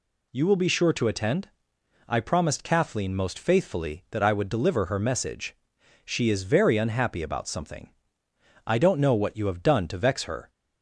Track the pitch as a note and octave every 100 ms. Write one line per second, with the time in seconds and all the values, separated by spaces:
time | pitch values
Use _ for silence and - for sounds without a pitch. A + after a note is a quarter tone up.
0 | _ _ _ A#2+ E3+ G3 F3+ - E3+ D3+
1 | A#2 F#2+ G#2+ E3 - _ _ _ _ _
2 | - A#2 - F3 E3 - - E3+ D#3 G#2+
3 | F#2+ F#2+ F#2+ - - F#3 - F2+ D#2+ D#2
4 | _ A2+ G2+ G2+ G2+ A2+ D#3+ C3+ F2+ G2+
5 | A2+ B2+ - A#1 - _ _ _ _ _
6 | - - A#2 G2 F#2+ D#3 G#3+ A2 A2 A2+
7 | A#2+ F2+ D2+ C#2+ - - D2+ - - _
8 | _ _ _ _ _ _ - A#2 E3+ D#3+
9 | C#3+ A2+ G2+ A2 G2+ F2+ D#3 C3+ E2 F#2
10 | A#2+ - - C2+ - _ _ _